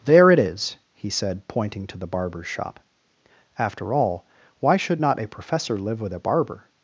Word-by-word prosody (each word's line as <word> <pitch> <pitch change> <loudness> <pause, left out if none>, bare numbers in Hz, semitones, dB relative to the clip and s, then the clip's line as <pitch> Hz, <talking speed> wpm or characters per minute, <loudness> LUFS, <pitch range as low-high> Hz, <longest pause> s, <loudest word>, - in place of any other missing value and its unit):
"There 175 +5 +10
it 175 - +8
is," 95 +6 -1 0.2
he 105 - -9
said, 95 -1 -3
pointing 105 -4 -4
to 105 - -13
the 90 0 -9
barber's 90 -1 -5
shop. - - -7 0.8
After 115 - -3
all, 115 -12 +1 0.3
why 180 - +5
should 175 -4 -1
not 140 -6 +2
a 110 - -5
professor 120 -2 -4
live 110 +3 -4
with 100 -4 -6
a 90 - -8
barber? - - -1
105 Hz, 185 wpm, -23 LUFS, 95-145 Hz, 0.8 s, There